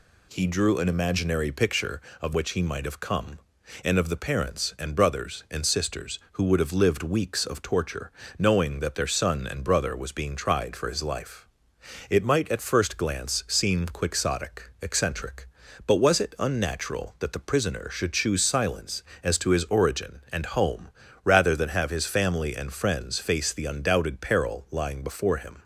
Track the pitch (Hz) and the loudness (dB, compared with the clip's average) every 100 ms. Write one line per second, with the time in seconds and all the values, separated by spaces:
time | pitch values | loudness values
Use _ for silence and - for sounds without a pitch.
0 | _ _ _ - 92 90 104 92 90 85 | _ _ _ -2 0 4 2 4 2 2
1 | 87 90 82 82 76 71 113 - - - | 2 0 0 0 -2 0 0 0 -4 -10
2 | - - 80 82 82 95 85 71 71 - | -14 -8 -2 -2 0 -2 -2 -2 -6 -8
3 | - 90 - - _ _ - - 85 92 | -4 -4 -4 -16 _ _ -20 -6 2 2
4 | 82 85 - 131 64 - - - 76 76 | 2 -2 -2 -2 -2 -4 -8 -6 -4 2
5 | 95 67 53 - - 78 73 98 85 - | 2 2 -8 -12 -8 -4 0 0 -2 -6
6 | - - _ - 92 92 76 92 95 78 | -10 -14 _ -2 4 4 4 4 4 4
7 | 82 107 92 - - - - 92 82 - | -2 -2 0 -4 -4 -6 0 0 0 -10
8 | - - - - 104 104 78 71 76 - | -12 -16 -18 0 4 4 2 -2 -4 -2
9 | 71 - 101 73 64 69 67 87 67 62 | -2 0 0 0 -4 -4 2 2 2 -6
10 | 65 - 73 69 - 76 58 - 58 - | -6 -6 -6 -4 0 0 -2 -6 -6 -4
11 | - 64 - - - _ _ _ - - | -4 -6 -8 -20 -20 _ _ _ -18 -18
12 | - 101 110 151 - 113 - 127 104 - | 2 2 4 2 2 -4 2 4 4 0
13 | 80 67 65 - - - 104 90 85 - | -2 -2 -4 -4 0 0 2 2 0 -2
14 | 85 - 78 64 67 - - - 98 - | -2 0 0 -2 -6 -12 -20 -12 -4 -2
15 | 92 69 - - - _ - - - 95 | -2 -2 -10 -12 -18 _ -20 -10 2 6
16 | 135 175 - - 127 127 87 - - 65 | 6 4 0 -2 -2 0 -2 -2 -6 -6
17 | - - - - - 143 104 60 - - | -8 -6 -6 -6 0 0 0 -4 -8 -4
18 | 90 - 110 95 - 135 101 60 50 - | -2 0 2 2 4 2 0 -4 -10 -12
19 | - - 87 85 92 87 85 - 82 67 | -12 -4 0 2 4 2 4 4 4 2
20 | - - - 85 80 127 85 58 - _ | -8 -14 -8 -6 -2 0 0 0 -12 _
21 | - - 92 95 90 78 76 92 78 85 | -20 -2 6 8 8 2 0 0 -2 -2
22 | - 101 98 82 76 62 71 - 107 76 | -2 0 0 0 -2 -4 -8 -2 -2 -2
23 | 64 - - 82 - - 73 71 71 90 | -4 -6 0 0 0 -4 -6 -2 2 2
24 | 78 65 - 101 60 58 - 80 73 69 | 2 -4 0 2 2 -6 -6 -4 -4 -4
25 | 69 - 101 80 64 - | -8 -2 0 0 -4 -16